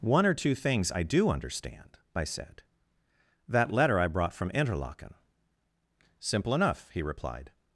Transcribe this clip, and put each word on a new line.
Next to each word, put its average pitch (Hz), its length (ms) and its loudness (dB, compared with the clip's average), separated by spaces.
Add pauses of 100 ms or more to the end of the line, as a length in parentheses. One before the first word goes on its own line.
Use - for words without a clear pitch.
"One 143 240 4
or 190 80 4
two 143 220 2
things 120 360 0
I 87 120 -2
do 170 260 2
understand," 65 680 -8 (160)
I 85 80 0
said. - 400 -10 (840)
"That 120 240 2
letter 117 280 4
I 87 80 4
brought 85 260 0
from 90 180 -4
Interlaken" 92 640 -4 (1040)
"Simple 110 340 -2
enough," 156 360 0
he 87 120 -4
replied. 67 500 -8 (240)